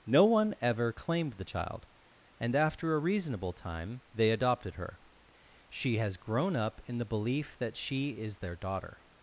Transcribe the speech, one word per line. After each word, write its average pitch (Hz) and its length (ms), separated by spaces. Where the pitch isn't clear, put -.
No 143 200
one 214 360
ever 117 300
claimed 160 460
the 95 100
child, - 420
and 120 160
after 156 400
a 151 40
reasonable 143 540
time 90 480
they 110 160
adopted 113 440
her. - 260
She 117 280
has 104 200
grown 139 400
up 110 300
in 120 120
the 120 60
belief 117 540
that 117 180
she 139 340
is 107 260
their 87 200
daughter." 92 420